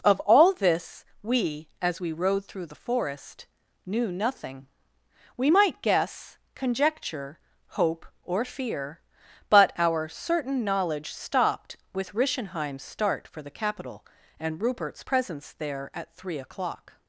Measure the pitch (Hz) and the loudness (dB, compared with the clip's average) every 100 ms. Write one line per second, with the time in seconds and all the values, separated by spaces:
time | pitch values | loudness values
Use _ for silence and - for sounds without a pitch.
0 | - 190 - 247 359 370 190 165 - - | 4 4 6 8 8 6 2 2 -2 -20
1 | _ - 208 254 175 151 156 _ 180 175 | _ -14 -2 -2 -2 -6 -14 _ -4 -2
2 | 170 160 185 196 196 196 165 - - 247 | -6 0 0 0 -4 -12 -12 -12 -4 -2
3 | 156 143 - - - _ _ _ - 220 | -2 -6 -14 -20 -20 _ _ _ -6 -2
4 | 226 180 220 254 139 135 135 _ _ _ | -2 -2 -4 -4 -12 -12 -18 _ _ _
5 | _ _ - - 269 359 403 - 220 175 | _ _ -20 -2 4 4 4 0 2 2
6 | 170 - - - _ - 254 240 294 302 | 0 -6 -20 -20 _ -6 -4 0 0 0
7 | - 143 139 - _ _ _ - 165 165 | -10 -8 -10 -14 _ _ _ 0 0 0
8 | - _ - 185 247 - 254 156 139 160 | -12 _ -6 -4 -4 -6 -4 -4 -6 -10
9 | _ _ - - _ 208 196 - 170 165 | _ _ -20 -20 _ 8 8 4 2 2
10 | 160 - - 339 254 269 208 196 175 151 | -4 -8 0 0 0 -2 0 0 0 -2
11 | 156 - - 269 196 135 - - _ 190 | -6 -14 -2 2 2 0 -12 -20 _ -6
12 | 190 202 269 - 196 170 147 135 - - | -4 -2 0 -2 -6 -6 -6 -6 -14 -2
13 | 208 139 - - 143 - 214 214 139 104 | -2 -2 -6 -14 -14 -6 -6 -4 -10 -12
14 | _ _ _ _ 160 156 226 240 160 - | _ _ _ _ -6 -2 -4 -2 -6 -8
15 | - 262 240 147 - _ 151 139 135 165 | -2 -2 -2 -8 -10 _ -6 -6 -8 -10
16 | 160 - 185 156 131 - 180 - - _ | -12 -12 -8 -8 -8 -8 -6 -8 -16 _